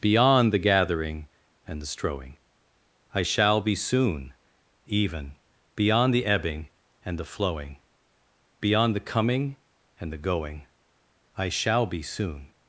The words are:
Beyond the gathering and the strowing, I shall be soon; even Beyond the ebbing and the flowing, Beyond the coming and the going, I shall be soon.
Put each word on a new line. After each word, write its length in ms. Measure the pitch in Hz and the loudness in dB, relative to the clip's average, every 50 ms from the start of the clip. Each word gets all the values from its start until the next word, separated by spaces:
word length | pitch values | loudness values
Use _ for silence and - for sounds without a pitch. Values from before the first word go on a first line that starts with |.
Beyond 500 | - 104 104 113 123 135 135 127 120 110 | 4 4 4 6 6 6 6 6 6 4
the 60 | 98 | 2
gathering 680 | 95 82 101 98 98 90 82 85 80 78 78 78 78 76 - _ _ _ _ _ _ _ | 4 4 4 6 6 4 2 0 -2 -2 -4 -6 -8 -10 -14 _ _ _ _ _ _ _
and 120 | - 82 76 | -10 -10 -8
the 60 | 76 | -8
strowing, 540 | - - - - 85 71 67 65 65 67 _ _ _ _ _ _ _ _ _ _ _ _ _ _ _ - | -10 -8 -6 -4 -4 -4 -6 -10 -14 -18 _ _ _ _ _ _ _ _ _ _ _ _ _ _ _ -4
I 80 | 101 | -2
shall 400 | 90 - - - 107 104 107 107 | -2 0 0 2 4 4 4 2
be 140 | 98 107 101 | 2 0 -2
soon; 580 | 87 - - 127 131 131 107 80 69 65 64 - _ _ _ _ _ _ _ _ _ _ | -2 -2 -2 0 0 2 0 -2 -4 -8 -14 -18 _ _ _ _ _ _ _ _ _ _
even 500 | - 107 104 104 92 82 78 71 69 69 _ _ _ _ _ _ _ _ | -4 -2 -2 0 -2 -2 -6 -10 -10 -14 _ _ _ _ _ _ _ _
Beyond 380 | - 104 104 107 117 123 127 120 | 0 2 2 4 4 4 4 2
the 100 | 120 - | 2 2
ebbing 460 | 104 104 92 78 85 76 76 78 - _ _ _ _ _ _ _ | 2 0 0 0 -4 -6 -6 -10 -14 _ _ _ _ _ _ _
and 160 | 92 87 80 | -6 -6 -6
the 60 | 82 | -6
flowing, 540 | - - - 104 92 82 78 71 71 71 - _ _ _ _ _ _ _ _ _ _ _ _ _ _ _ _ | -10 -4 -4 -2 -2 -2 -4 -8 -12 -14 -18 _ _ _ _ _ _ _ _ _ _ _ _ _ _ _ _
Beyond 340 | - 104 104 107 117 113 104 | 0 2 2 4 2 2 0
the 60 | 101 | -2
coming 560 | - - - 117 110 117 123 131 143 139 139 _ _ _ _ _ _ _ _ _ | -6 -2 0 0 2 2 0 -2 -4 -6 -8 _ _ _ _ _ _ _ _ _
and 100 | - 82 | -10 -8
the 80 | 78 76 | -8 -6
going, 480 | 76 92 90 82 78 76 76 73 71 _ _ _ _ _ _ _ _ _ _ _ _ _ _ | -4 -2 -2 -2 -4 -6 -10 -12 -16 _ _ _ _ _ _ _ _ _ _ _ _ _ _
I 140 | - 95 92 | -4 -4 -4
shall 360 | - - - 113 110 120 120 | -4 -2 0 0 2 2 0
be 160 | 92 90 85 | 0 -4 -8
soon. 520 | 76 - - - 107 87 76 69 69 - _ _ _ | -8 -8 -6 -4 -4 -4 -4 -10 -14 -20 _ _ _